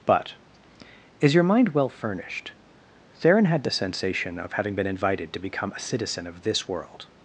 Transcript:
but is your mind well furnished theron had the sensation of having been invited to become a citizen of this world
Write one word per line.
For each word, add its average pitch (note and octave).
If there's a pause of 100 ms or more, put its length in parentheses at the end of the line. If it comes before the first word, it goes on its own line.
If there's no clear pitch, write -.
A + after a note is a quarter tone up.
but - (880)
is C#3+
your F3
mind G3
well C3+
furnished - (640)
theron G3
had D#3+
the A2
sensation F#2
of F2
having G2+
been G2
invited F#2+
to F2
become G2
a -
citizen G#2+
of F2
this -
world E2 (180)